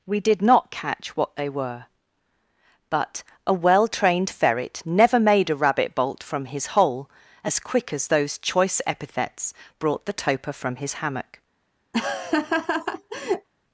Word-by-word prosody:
We 205 Hz, +1 st, 0 dB
did 210 Hz, 0 st, +2 dB
not 245 Hz, +5 st, +6 dB
catch -, -, -6 dB
what -, -, -2 dB
they 145 Hz, 0 st, -3 dB
were; 125 Hz, -3 st, -6 dB, 1.0 s
but -, -, -2 dB, 0.2 s
a 195 Hz, -, +3 dB
well 185 Hz, +4 st, +5 dB
trained 185 Hz, -4 st, +2 dB
ferret 120 Hz, +2 st, 0 dB
never 225 Hz, +9 st, +5 dB
made 205 Hz, -6 st, +5 dB
a -, -, +1 dB
rabbit 140 Hz, -1 st, +2 dB
bolt 130 Hz, +1 st, -2 dB
from 145 Hz, -3 st, -5 dB
his 140 Hz, +1 st, -6 dB
hole 140 Hz, -9 st, +3 dB, 0.4 s
as -, -, 0 dB
quick 250 Hz, -10 st, -2 dB
as 145 Hz, -, -2 dB
those 145 Hz, -2 st, +1 dB
choice 185 Hz, 0 st, +2 dB
epithets -, -, -4 dB, 0.2 s
brought 155 Hz, +3 st, -2 dB
the 205 Hz, -, -3 dB
toper 140 Hz, -5 st, -2 dB
from 130 Hz, -2 st, -6 dB
his 140 Hz, +1 st, -4 dB
hammock. 145 Hz, -5 st, -6 dB
155 Hz, 140 wpm, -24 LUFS, 140-195 Hz, 1.0 s, not